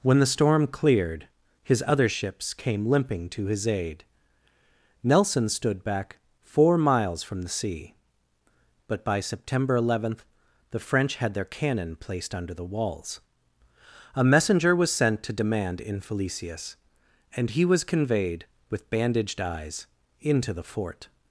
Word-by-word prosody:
When 130 +1 +6
the 140 - +6
storm 150 +3 +5
cleared, 110 - +1 0.3
his - - +2
other - - +4
ships - - -4
came 105 +1 -3
limping 130 -10 0
to 95 +3 -6
his 105 +2 -2
aid. 90 -8 -3 1.0
Nelson 145 - +4
stood 105 -2 -2
back 100 -2 -5 0.2
four 160 +3 +5
miles 125 - +2
from 95 -3 -8
the 90 - -9
sea, 85 -7 -5 0.9
but - - -5
by 100 -1 0
September 130 +6 -1
eleventh 115 -2 0 0.5
the - - -4
French 135 +1 +1
had 115 -5 -3
their 100 -2 -3
cannon 110 - -3
placed 90 +2 -8
under 90 0 -7
the 85 - -10
walls. 100 -3 -6 1.0
A 130 - +2
messenger 170 +6 +6
was 175 -2 +3
sent 115 -9 +2
to - - -7
demand 105 -5 -2
infelicius, 100 -4 -7 0.6
and 120 -2 -1
he 165 +10 +2
was 180 -2 +4
conveyed 110 - -1 0.3
with - - -7
bandaged 115 -3 0
eyes 85 -5 -6 0.3
into 145 -5 +1
the - - -9
fort. - - -9
110 Hz, 140 wpm, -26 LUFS, 95-140 Hz, 1.0 s, When